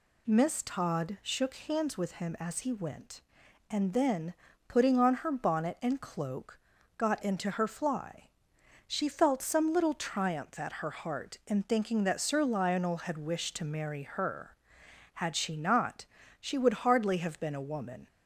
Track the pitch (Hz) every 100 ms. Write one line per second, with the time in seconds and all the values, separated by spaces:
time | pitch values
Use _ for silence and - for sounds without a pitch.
0 | _ _ - 220 302 - - - 175 165
1 | 165 196 - - 262 - - 311 311 -
2 | 175 - 170 165 170 - 254 220 165 -
3 | - - _ _ - _ _ 208 196 240
4 | 277 180 160 - - _ _ 247 262 254
5 | 247 254 330 269 185 160 165 - 240 269
6 | - - 139 131 - - _ _ _ -
7 | 220 208 202 185 202 180 220 - 294 240
8 | - - _ _ _ _ _ - _ -
9 | 294 - 311 254 - 320 311 339 330 -
10 | - - 190 156 - - 147 - 156 -
11 | 165 143 - - - 208 - 220 214 226
12 | 190 202 - 294 285 214 185 180 180 170
13 | - 156 151 165 - - 151 156 151 147
14 | 139 - 185 76 - _ _ - - -
15 | - - 170 151 - 156 160 240 - -
16 | - - - - - 285 247 233 247 247
17 | 208 185 170 151 156 143 139 151 120 123
18 | 135 _